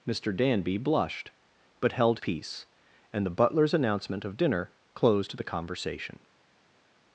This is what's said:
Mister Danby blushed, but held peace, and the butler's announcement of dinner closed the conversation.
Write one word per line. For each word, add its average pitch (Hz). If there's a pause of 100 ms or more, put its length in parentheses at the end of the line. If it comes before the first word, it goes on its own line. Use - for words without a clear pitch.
Mister 113
Danby 98
blushed, 123 (480)
but 117
held 117
peace, - (460)
and 101
the 90
butler's 151
announcement 107
of 104
dinner 120 (240)
closed 101
the -
conversation. 85 (960)